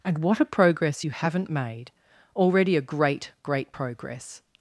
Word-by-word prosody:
And 180 -4 -2
what 180 +7 +2
a 305 - +5
progress 170 - +2
you 155 - -4
haven't 165 +5 -3
made 125 -5 -6 0.4
already 190 -1 +4
a - - +2
great, 145 0 -1
great 140 -2 -4
progress. 125 -2 -10
155 Hz, 155 wpm, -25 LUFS, 135-180 Hz, 0.4 s, a